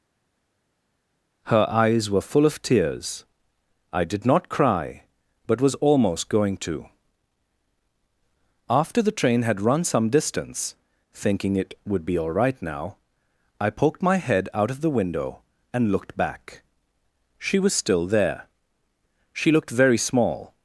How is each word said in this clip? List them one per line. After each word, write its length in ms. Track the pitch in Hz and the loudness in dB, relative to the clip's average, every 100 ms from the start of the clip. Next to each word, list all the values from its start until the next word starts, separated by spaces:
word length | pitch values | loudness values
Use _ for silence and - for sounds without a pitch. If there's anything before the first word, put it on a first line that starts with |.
| _ _ _ _ _ _ _ _ _ _ _ _ _ _ - | _ _ _ _ _ _ _ _ _ _ _ _ _ _ 0
Her 200 | 113 101 | 2 2
eyes 400 | 110 113 117 104 | 2 2 2 0
were 120 | 98 | -2
full 260 | - 147 151 | 2 2 2
of 160 | - | 0
tears. 600 | - 120 80 64 - - _ _ _ _ _ _ _ | 0 2 2 -4 -10 -14 _ _ _ _ _ _ _
I 120 | 87 | -4
did 200 | 85 104 | -4 -2
not 240 | 120 156 - | 2 2 0
cry, 540 | - 139 92 67 - _ _ _ _ - | 0 2 2 -4 -12 _ _ _ _ -2
but 140 | 113 | 2
was 140 | 135 | 2
almost 540 | 131 147 143 107 82 - | 2 2 4 2 0 -2
going 280 | 107 101 95 | 0 0 -4
to. 280 | - 76 58 _ _ _ _ _ _ _ _ _ _ _ _ _ _ _ _ _ - | -6 -8 -10 _ _ _ _ _ _ _ _ _ _ _ _ _ _ _ _ _ -2
After 340 | 127 160 - | 0 2 0
the 80 | 214 | 0
train 320 | - 131 117 | 0 2 2
had 180 | 117 98 | 0 0
run 220 | 107 147 | 0 0
some 280 | 170 123 110 | 0 0 2
distance, 640 | 143 - - 65 64 - - _ _ _ | 0 0 -6 -8 -10 -10 -12 _ _ _
thinking 420 | - 107 98 98 98 | -6 -2 0 0 -2
it 180 | 92 - | -4 -10
would 200 | 101 98 | -6 -4
be 140 | 82 87 | -2 -2
all 120 | 80 | -2
right 300 | 85 127 131 | 0 -2 -2
now, 360 | 82 73 85 - _ _ _ _ _ _ | -8 -8 -10 -12 _ _ _ _ _ _
I 120 | 107 | -6
poked 320 | - 147 151 | 0 -2 0
my 140 | 185 190 | 0 0
head 320 | 131 98 95 | 2 0 0
out 180 | 104 107 | -2 -2
of 100 | 135 | -2
the 100 | 160 | -2
window 500 | 127 92 80 67 - _ _ _ | 0 -2 -4 -6 -10 _ _ _
and 180 | 123 110 | -2 0
looked 260 | 95 - - | 0 -4 -4
back. 460 | 82 - - - _ _ _ _ _ _ _ _ | -4 -4 -20 -20 _ _ _ _ _ _ _ _
She 200 | - 196 | -2 0
was 140 | 190 | 2
still 320 | - - 90 90 | 0 0 0 2
there. 400 | 110 90 67 - _ _ _ _ _ _ _ _ | 2 2 -2 -14 _ _ _ _ _ _ _ _
She 180 | - 160 | -2 2
looked 200 | 156 - | 2 0
very 260 | 117 131 113 | 2 4 4
small. 560 | - 127 101 62 - _ | 0 0 0 -2 -12 _